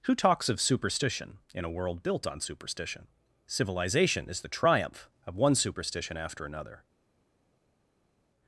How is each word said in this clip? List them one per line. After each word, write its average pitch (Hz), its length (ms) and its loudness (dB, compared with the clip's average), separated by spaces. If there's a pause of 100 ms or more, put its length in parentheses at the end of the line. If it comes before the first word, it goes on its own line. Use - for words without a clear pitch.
Who 254 100 4
talks 185 340 4
of 104 100 0
superstition - 760 0 (160)
in 90 100 -4
a 85 60 -2
world 87 320 -2
built - 240 -2
on 73 140 -4
superstition? - 640 -8 (400)
Civilization 95 840 0
is 85 120 -6
the - 60 -12
triumph - 600 2 (180)
of 87 100 -10
one 135 200 6
superstition 87 640 -2
after 80 260 -6
another. 73 380 -10 (1700)